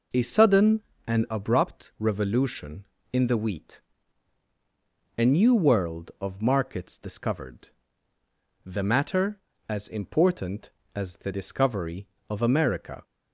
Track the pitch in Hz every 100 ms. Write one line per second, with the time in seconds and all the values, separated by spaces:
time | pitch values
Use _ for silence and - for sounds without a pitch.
0 | _ 127 120 - 220 196 214 220 _ _
1 | - 117 110 110 107 123 175 - - _
2 | 110 101 101 117 135 - 76 85 - _
3 | _ 127 127 117 110 85 - - _ _
4 | _ _ _ _ _ _ _ _ _ _
5 | _ - 120 151 233 240 156 110 85 82
6 | 85 - 98 95 113 135 - 95 - -
7 | - - 117 92 65 62 - _ _ _
8 | _ _ _ _ _ _ 92 95 98 123
9 | 143 185 196 208 _ _ - 107 - 107
10 | 92 151 180 175 92 104 - _ _ -
11 | 92 - 101 95 - - 135 107 82 87
12 | 104 _ _ 104 120 139 143 90 - 131
13 | _ _ _